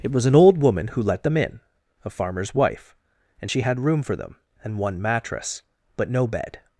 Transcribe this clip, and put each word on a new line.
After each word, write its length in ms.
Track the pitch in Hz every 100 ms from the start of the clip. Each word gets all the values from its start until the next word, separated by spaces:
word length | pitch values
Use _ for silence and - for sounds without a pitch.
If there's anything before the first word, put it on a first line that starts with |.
It 80 | 165
was 140 | 135
an 100 | 123
old 220 | 143 185 175
woman 300 | 139 92 107
who 120 | -
let 180 | 101 90
them 160 | - 156
in, 220 | - - _ _ _ _
a 60 | 107
farmer's 460 | - 92 92 98
wife, 400 | 135 120 107 - _ _ _ _ _
and 100 | 101
she 120 | 131
had 200 | 123 123
room 220 | 143 156
for 140 | 135 80
them 200 | - - _ _
and 160 | 110 107
one 220 | 101 90
mattress, 600 | 110 117 - - - - _ _ _
but 140 | - 110
no 180 | 127 123
bed. 320 | 92 - - _